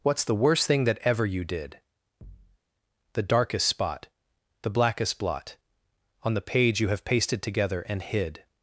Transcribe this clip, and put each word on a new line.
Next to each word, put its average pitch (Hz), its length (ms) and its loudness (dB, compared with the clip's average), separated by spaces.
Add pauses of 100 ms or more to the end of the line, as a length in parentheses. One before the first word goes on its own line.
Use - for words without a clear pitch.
What's 143 200 2
the 120 100 0
worst 139 340 4
thing 139 200 4
that 113 180 2
ever 117 220 2
you 92 180 -2
did? 80 360 -8 (1300)
The 107 100 -2
darkest 113 420 0
spot, 80 400 -4 (560)
The 110 80 -4
blackest 117 480 0
blot 80 380 -4 (680)
On 113 120 -2
the 101 140 -4
page 117 320 2
you 104 100 2
have 101 140 -2
pasted 120 380 -2
together 98 460 -2
and 98 160 -4
hid? 87 400 -4 (180)